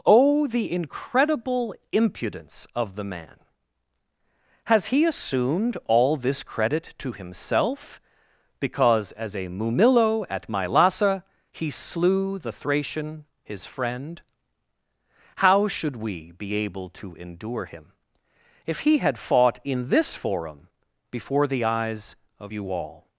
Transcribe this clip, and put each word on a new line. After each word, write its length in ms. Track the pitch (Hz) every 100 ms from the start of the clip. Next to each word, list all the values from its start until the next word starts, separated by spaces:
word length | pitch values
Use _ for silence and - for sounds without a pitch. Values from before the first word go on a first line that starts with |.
Oh 420 | - 220 277 294 294
the 240 | 240 202
incredible 1040 | 180 160 - - 254 277 294 254 254 233 - _
impudence 720 | 220 226 - 107 82 76 - -
of 200 | 120 107
the 80 | 95
man! 320 | 101 87 78 - _ _ _ _ _ _ _ _ _ _ _ _
Has 220 | - 220 -
he 180 | 277
assumed 720 | 330 - - 131 123 170 233 220 -
all 280 | 113 131
this 280 | 151 123 135
credit 500 | - - 110 156 - -
to 120 | 135
himself, 880 | 101 90 92 - 113 185 277 - - _ _ _ _ _ _
because 500 | 135 - 123 113 104
as 220 | - 113
a 140 | 98 92
mumillo 760 | 90 113 123 233 247 220 220 -
at 180 | 95 -
Mylasa 760 | 101 92 127 180 - 202 190 _ _ _
he 180 | - 156
slew 720 | - - 165 175 190 196 196
the 140 | 123
Thracian, 720 | - 139 147 143 156 151 156 - _
his 240 | - 98 -
friend? 540 | - 120 123 143 170 _ _ _ _ _ _ _ _ _ _ _ -
How 300 | 190 196 208
should 300 | - 156 123
we 340 | 107 87 82
be 240 | 87 101
able 340 | 104 104 95 92
to 240 | - 98
endure 500 | 82 87 85 107 120
him, 300 | 90 82 76 _ _ _ _ _ _ _ -
if 140 | 160
he 160 | 294 302
had 200 | 180 120
fought 400 | - 135 123 -
in 260 | 143 127 123
this 240 | 202 -
forum 540 | - 113 92 80 73 78 _ _ _ _
before 380 | 123 - 139 143
the 160 | 131
eyes 520 | 113 113 113 110 - - _ _
of 160 | 104
you 180 | 104 98
all? 380 | 90 76 80 _